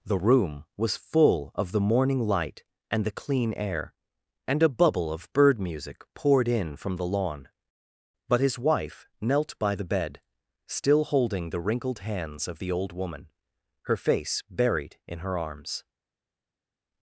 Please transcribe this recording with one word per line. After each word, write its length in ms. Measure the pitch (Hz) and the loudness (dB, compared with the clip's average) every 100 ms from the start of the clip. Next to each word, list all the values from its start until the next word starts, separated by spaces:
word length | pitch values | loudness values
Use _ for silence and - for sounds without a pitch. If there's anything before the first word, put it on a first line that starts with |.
The 140 | - 98 | -2 2
room 480 | 98 131 87 73 - - | 4 4 4 -4 -12 -4
was 200 | 107 - | -2 -2
full 540 | - 160 147 85 69 | -2 4 6 4 -2
of 200 | - 90 | -4 -2
the 80 | 101 | 0
morning 400 | 101 120 131 135 | 2 2 2 0
light 420 | 110 95 78 - _ _ _ | 0 0 -2 -8 _ _ _
and 160 | 110 | -2
the 120 | 104 - | -2 -4
clean 360 | - 135 113 | -4 -2 0
air, 400 | - 104 82 76 _ _ _ _ _ - | -2 -4 -4 -6 _ _ _ _ _ -4
and 160 | 147 | 2
a 60 | 160 | 2
bubble 440 | 117 170 95 80 | 4 2 4 -2
of 180 | 80 - | -4 -2
bird 280 | - 143 120 | 4 6 4
music 440 | 90 78 - - - | -2 -4 -10 -16 -20
poured 320 | - 143 135 120 | -4 2 4 4
in 280 | 120 82 | 0 -2
from 200 | 71 98 | -4 -4
the 100 | 90 | -2
lawn. 440 | 90 98 92 71 65 _ _ _ _ _ _ _ _ | -2 0 -2 -4 -12 _ _ _ _ _ _ _ _
But 140 | 123 | 2
his 160 | 135 123 | 2 0
wife 480 | 131 135 78 - - _ | 0 0 -2 -12 -20 _
knelt 340 | 110 139 151 - | 0 0 -2 -2
by 160 | 104 | -2
the 100 | 95 | -2
bed, 360 | 90 98 78 - _ _ _ _ | -2 -2 -2 -8 _ _ _ _
still 380 | - - 135 151 | -12 -4 2 2
holding 480 | 151 143 120 98 85 | 4 0 2 -2 -2
the 100 | 87 | -4
wrinkled 380 | 87 120 131 120 | -2 -2 -4 -6
hands 480 | 104 98 80 73 - | -6 -6 -6 -6 -8
of 100 | 82 | -6
the 140 | 92 | -4
old 220 | 90 95 | -2 -4
woman, 360 | 90 92 73 78 _ _ _ _ _ | -4 -6 -6 -14 _ _ _ _ _
her 140 | - 113 | -4 0
face 440 | - 110 73 - - | 2 0 -2 -8 -6
buried 480 | 92 123 82 71 - - | -2 0 0 -4 -16 -12
in 120 | 87 | -8
her 180 | 92 90 | -4 -4
arms. 460 | 80 73 78 - _ _ _ _ _ _ _ _ _ _ _ _ | -4 -8 -10 -12 _ _ _ _ _ _ _ _ _ _ _ _